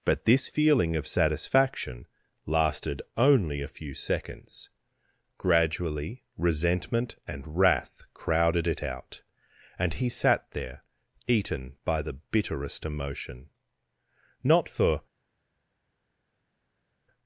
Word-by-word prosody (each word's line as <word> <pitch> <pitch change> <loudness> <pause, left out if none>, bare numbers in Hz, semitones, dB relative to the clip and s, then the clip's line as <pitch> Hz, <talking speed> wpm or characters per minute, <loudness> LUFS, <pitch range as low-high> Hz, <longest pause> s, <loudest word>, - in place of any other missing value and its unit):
But - - 0
this 125 +5 +5
feeling 145 - +3
of 75 0 -2
satisfaction 80 - +1 0.4
lasted 75 -2 0 0.2
only 110 - +4
a 70 - -5
few 75 -4 -10
seconds; - - -4 0.7
gradually 85 - 0
resentment 90 +8 0
and 75 +3 -8
wrath 95 -1 +2
crowded 85 +1 +1
it 85 - -1
out, 65 -1 -7 0.5
and 90 -2 -1
he 125 -1 -1
sat - - +3
there - - -7 0.4
eaten 70 - -1
by 80 -1 +1
the - - -6 0.2
bitterest 70 -10 -1
emotion. 70 -3 -6 1.0
Not - - +5
for - - +1
80 Hz, 95 wpm, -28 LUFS, 75-95 Hz, 1.0 s, this